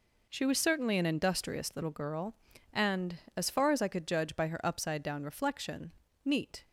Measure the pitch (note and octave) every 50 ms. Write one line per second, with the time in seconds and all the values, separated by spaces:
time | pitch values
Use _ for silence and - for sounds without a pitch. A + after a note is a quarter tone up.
0 | _ _ _ _ _ _ - - C4+ C4+ C4+ - - E4 D#4+ D#4 B3 A3+ G#3 F#3
1 | F3 E3 D#3+ D3+ - F#3 F3+ - - E3+ - C#3 - - - - E3 D#3+ D3 -
2 | D3 D3 D#3 D#3 F3+ A3 A3+ _ _ _ - - _ _ - G#3 G#3+ G3+ F#3+ F#3
3 | F3+ F3+ F3 - - - _ F#3+ F3+ - - C4 C4+ D4 D4+ C4 - F#3 - F3+
4 | D#3+ - F3 D#3+ D#3+ D#3 - - D#3+ D#3+ E3 E3 - E3+ E3 - - E3 D3+ D3+
5 | C#3+ D3 D3 D3 C#3+ D3 - - C#4 C#4+ C#4+ - - - - - - E3+ - -
6 | _ _ _ _ _ C#4 C#4+ A#3+ - _ - - - _